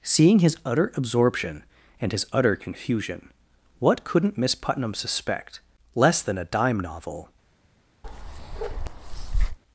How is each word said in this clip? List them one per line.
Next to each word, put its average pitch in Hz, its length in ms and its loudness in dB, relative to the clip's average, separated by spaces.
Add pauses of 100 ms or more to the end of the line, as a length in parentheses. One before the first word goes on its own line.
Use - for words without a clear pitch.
Seeing 185 360 6
his 165 260 4
utter 131 300 0
absorption 120 680 0 (360)
and 95 120 -4
his 101 200 -4
utter 123 240 2
confusion, - 760 -6 (500)
what 151 240 2
couldn't 202 340 0
Miss 123 160 -2
Putnam 123 400 -4
suspect, - 680 -8 (360)
less 151 260 4
than 98 160 -4
a 87 80 -6
dime 110 340 0
novel 82 520 -10 (2500)